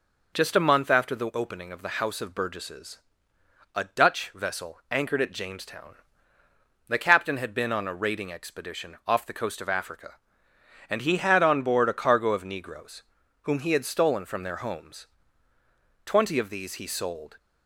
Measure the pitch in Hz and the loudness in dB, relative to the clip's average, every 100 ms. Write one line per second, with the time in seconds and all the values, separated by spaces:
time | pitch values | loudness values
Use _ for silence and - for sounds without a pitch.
0 | _ _ _ - 160 196 160 139 135 131 | _ _ _ -2 2 2 4 4 6 2
1 | - 117 117 120 120 92 87 87 95 - | 2 -6 -4 -4 -6 -8 -12 -10 -8 -4
2 | 110 - 101 92 92 87 - 71 - - | -4 -4 -8 -4 -6 -6 -14 -16 -18 -20
3 | _ _ _ _ _ _ _ 104 95 - | _ _ _ _ _ _ _ -6 -6 4
4 | 160 - - 95 95 - 87 - _ 127 | 4 4 -12 -6 -6 -6 -12 -14 _ -2
5 | 143 139 120 95 95 95 - - 76 - | 0 0 -2 -4 -8 -10 -14 -16 -18 -20
6 | _ _ _ _ _ _ _ _ _ 120 | _ _ _ _ _ _ _ _ _ -2
7 | 175 170 - 135 120 104 120 110 98 90 | 6 6 6 -4 -2 -2 0 0 -2 -2
8 | 107 107 95 85 - - 87 82 90 82 | -2 -2 -8 -10 -12 -12 -12 -12 -14 -8
9 | - 117 - - 110 - 92 95 - 80 | 2 2 0 -4 -4 -4 -2 -2 -4 -14
10 | - - _ _ _ _ _ - - - | -16 -20 _ _ _ _ _ -20 -6 -2
11 | 131 175 190 185 165 143 127 123 117 - | 0 0 4 6 6 4 4 4 4 2
12 | 127 120 113 104 95 95 85 73 - - | 4 4 4 0 -4 -10 -10 -16 -16 -20
13 | _ _ _ _ - 143 160 151 131 - | _ _ _ _ -4 -2 2 0 0 2
14 | 160 113 92 95 92 87 117 82 78 - | 4 2 -4 -6 -6 -6 -6 -8 -10 -20
15 | - _ _ _ _ _ _ _ _ _ | -20 _ _ _ _ _ _ _ _ _
16 | - 208 214 147 101 101 92 - 95 - | 2 2 4 0 -2 -6 -10 -10 -8 -4
17 | 92 82 76 - _ _ | -4 -6 -12 -20 _ _